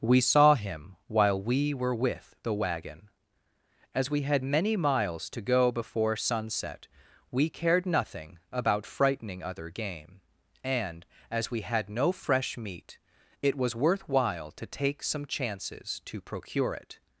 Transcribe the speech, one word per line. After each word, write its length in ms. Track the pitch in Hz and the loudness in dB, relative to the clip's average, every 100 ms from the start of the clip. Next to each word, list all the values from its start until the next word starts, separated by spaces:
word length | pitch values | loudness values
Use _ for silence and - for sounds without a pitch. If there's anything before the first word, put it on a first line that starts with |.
We 160 | 113 127 | 6 6
saw 360 | - 147 151 | 6 6 8
him 400 | 143 104 78 87 90 _ | 6 0 -6 -10 -20 _
while 320 | 107 104 98 | 4 4 4
we 360 | 101 131 147 | 0 0 0
were 180 | 135 127 | -2 -2
with 420 | 117 123 87 - _ | 0 0 -2 -10 _
the 140 | 117 | -4
wagon. 540 | 104 95 85 82 78 104 _ _ _ _ _ _ _ _ | -2 -2 -2 -6 -14 -18 _ _ _ _ _ _ _ _
As 160 | 131 131 | -4 -2
we 120 | 147 | -2
had 200 | 139 143 | 0 0
many 340 | 131 147 202 | 2 0 2
miles 540 | 214 151 131 98 82 - | 2 2 2 0 -2 -8
to 120 | - | -6
go 300 | 107 127 127 | 2 4 4
before 440 | 117 110 113 110 | 0 -4 0 0
sunset, 720 | 110 - 113 110 - 80 - - - - - _ | 0 0 -2 -2 -6 -6 -10 -16 -20 -20 -20 _
we 200 | 123 160 | 0 0
cared 360 | - 165 180 | 0 2 2
nothing 540 | 180 160 110 87 78 87 _ | 2 0 0 -8 -12 -18 _
about 360 | 127 113 104 - | -2 2 0 -2
frightening 560 | - 139 139 107 92 | 2 2 2 -6 -6
other 260 | 82 90 82 | -6 -6 -8
game, 520 | 90 104 85 78 95 _ _ _ _ | -6 -6 -6 -14 -20 _ _ _ _
and, 420 | 131 131 92 82 - - - | -4 -2 -2 -6 -16 -20 -4
as 220 | 117 - | -4 -2
we 100 | 117 | -4
had 260 | 92 113 101 | 0 -2 -2
no 240 | 110 151 | 0 0
fresh 460 | 185 - 131 127 - | 0 0 0 0 -6
meat, 400 | 110 90 - - _ _ _ _ | -8 -8 -12 -20 _ _ _ _
it 120 | 143 | 0
was 200 | 139 127 | 2 -2
worth 340 | 113 151 190 - | 2 2 0 0
while 400 | 135 117 87 78 | 0 2 -2 -8
to 120 | - | -10
take 380 | - - 139 143 | -12 -2 -2 -2
some 240 | - 143 147 | -6 -4 -4
chances 760 | - 123 98 - - - - | -4 -4 -4 -8 -10 -10 -10
to 140 | - 107 | -8 -10
procure 540 | - 98 - 135 123 | -6 -8 -4 -2 -2
it. 260 | 82 - - _ _ | -4 -10 -20 _ _